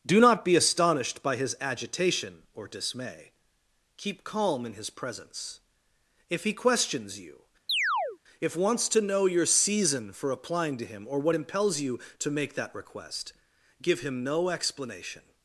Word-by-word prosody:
"Do 190 Hz, +7 st, +6 dB
not 240 Hz, -1 st, +8 dB
be 180 Hz, -1 st, +5 dB
astonished 170 Hz, 0 st, +4 dB
by 135 Hz, -2 st, 0 dB
his 130 Hz, -3 st, -2 dB
agitation 130 Hz, -, -2 dB
or -, -, -13 dB
dismay. -, -, -7 dB, 0.7 s
Keep 200 Hz, -3 st, -7 dB
calm 205 Hz, -, -1 dB
in 115 Hz, -, -10 dB
his 105 Hz, 0 st, -8 dB
presence. -, -, -10 dB, 0.7 s
If 170 Hz, -2 st, -3 dB
he 215 Hz, -, 0 dB
questions 240 Hz, -, +1 dB
you, 420 Hz, +6 st, -20 dB, 1.0 s
if 160 Hz, -1 st, -2 dB
wants 205 Hz, +7 st, +2 dB
to 220 Hz, -, +5 dB
know 195 Hz, -1 st, +1 dB
your 175 Hz, -3 st, +3 dB
season 145 Hz, -, +4 dB
for 140 Hz, +5 st, -4 dB
applying 155 Hz, +2 st, -3 dB
to 120 Hz, -, -7 dB
him 105 Hz, -2 st, -14 dB
or 140 Hz, -, -3 dB
what 165 Hz, +3 st, +2 dB
impels 195 Hz, +2 st, 0 dB
you 130 Hz, -4 st, -4 dB, 0.2 s
to 150 Hz, -, -2 dB
make 145 Hz, -3 st, -3 dB
that -, -, -6 dB
request, -, -, -10 dB, 0.5 s
give 175 Hz, -1 st, +1 dB
him 130 Hz, -4 st, -5 dB
no 165 Hz, +6 st, 0 dB
explanation. 140 Hz, -6 st, -5 dB
165 Hz, 155 wpm, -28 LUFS, 135-195 Hz, 1.0 s, not